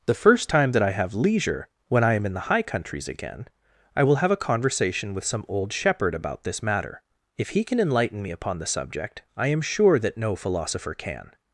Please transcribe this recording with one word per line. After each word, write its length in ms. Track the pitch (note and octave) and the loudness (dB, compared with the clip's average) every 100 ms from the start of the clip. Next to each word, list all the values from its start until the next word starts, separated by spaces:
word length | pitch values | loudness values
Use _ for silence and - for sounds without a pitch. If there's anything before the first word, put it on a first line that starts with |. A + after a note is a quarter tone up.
| - | 0
The 60 | |
first 340 | A#2+ G3+ A#3 - | 4 6 6 4
time 220 | D#3 C3+ | 2 4
that 100 | A#2+ | 4
I 100 | G2 | 2
have 220 | G2 F#2 | 0 -2
leisure, 540 | G2+ F3 G#3+ F#2 C#2 - _ _ | 0 2 2 0 -4 -8 _ _
when 160 | B2 | 4
I 120 | A2+ | 4
am 100 | A2 | 2
in 80 | G#2 | 0
the 80 | F#2 | -4
high 220 | - A3 | -2 -2
countries 440 | A3 G2 - D2 C#2 | 0 -6 -6 -10 -10
again, 400 | - - - - _ _ _ _ | -10 -10 -12 -16 _ _ _ _
I 80 | - | 0
will 120 | C#3 | 4
have 160 | C#3+ F3+ | 4 2
a 60 | G3 | 0
conversation 760 | - A#2 C3 - F#2+ - G#2 | 0 0 0 0 -2 -2 -6
with 120 | F#2+ | -6
some 200 | - A2+ - | -4 -6 -4
old 240 | G2 G2 | -4 -2
shepherd 440 | - G3 F#3+ F#2 | 0 0 2 0
about 280 | E2 D#2+ C2+ | -2 -6 -6
this 200 | - - | -8 -6
matter; 380 | A2 G2+ B1+ - _ _ _ - | -2 -2 -4 -14 _ _ _ -8
if 120 | - | -2
he 140 | G3 | -2
can 160 | A3 A#3+ | 0 0
enlighten 420 | F#3 B2 A#2+ G#2 | 2 2 0 -2
me 100 | G2 | -8
upon 300 | E2+ G#2 F2 | -6 -6 -4
the 60 | D#2+ | -4
subject, 560 | - C2+ - D#2+ - _ - | -6 -6 -8 -8 -12 _ -4
I 120 | C3 | 0
am 140 | D3+ | 0
sure 380 | D3+ - G#3 D3 | -2 4 6 6
that 160 | G#2 - | 2 -2
no 200 | A2 F#2 | -4 -2
philosopher 580 | G2+ F2+ D#2+ - D#2 | -2 -2 -2 -6 -8
can. 380 | D#2 - B1+ G1+ _ _ | -8 -10 -10 -14 _ _